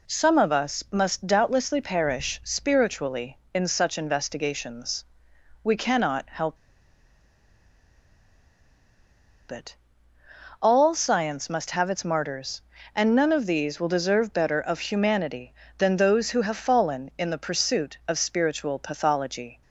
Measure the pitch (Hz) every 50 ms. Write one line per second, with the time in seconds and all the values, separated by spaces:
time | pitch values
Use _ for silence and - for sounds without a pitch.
0 | _ - - - - 320 330 302 220 160 147 143 143 147 - - - - - 196
1 | 190 185 - - 190 180 202 202 233 - 247 262 254 - 294 285 - - 185 175
2 | 160 147 131 127 - - - - - - - - - 285 285 269 240 196 - -
3 | 147 135 131 123 120 135 - _ _ _ - 185 185 170 - - 180 165 - 170
4 | 156 151 147 143 143 - - 147 147 143 143 - - 127 120 120 123 - - -
5 | - _ - _ _ - - - _ - - - _ 220 220 214 - 226 254 254
6 | 202 151 135 135 - - - - 160 160 - _ _ _ _ _ _ _ _ _
7 | _ _ _ _ _ _ _ _ _ _ _ _ _ _ _ _ _ _ _ _
8 | _ _ _ _ _ _ _ _ _ _ _ _ _ _ _ _ _ _ _ _
9 | _ _ _ _ _ _ _ _ _ - 120 117 - - - _ _ _ _ _
10 | _ _ _ _ _ - - - - - - _ - 220 233 262 294 320 330 -
11 | - - 220 175 160 151 147 139 - - 165 160 - - - 180 180 185 196 -
12 | - 175 160 156 147 147 135 135 135 - - - _ _ _ - - - _ 208
13 | 214 220 226 254 285 311 320 302 233 180 165 156 147 147 147 - 175 165 180 175
14 | 170 185 202 214 233 208 - 175 165 156 151 151 - - 170 - - - 214 202
15 | 202 214 214 196 170 143 127 123 123 - _ - - - - - 190 190 190 180
16 | 196 196 208 233 226 - - 247 208 214 - - - - 254 240 202 156 139 127
17 | 135 135 _ - 175 170 165 156 - - 175 - - - 262 - 143 135 - -
18 | - - 165 - - - - 175 170 156 147 - - 147 139 131 - - 151 -
19 | - 151 147 139 139 127 - - 120 117 113 _ _ _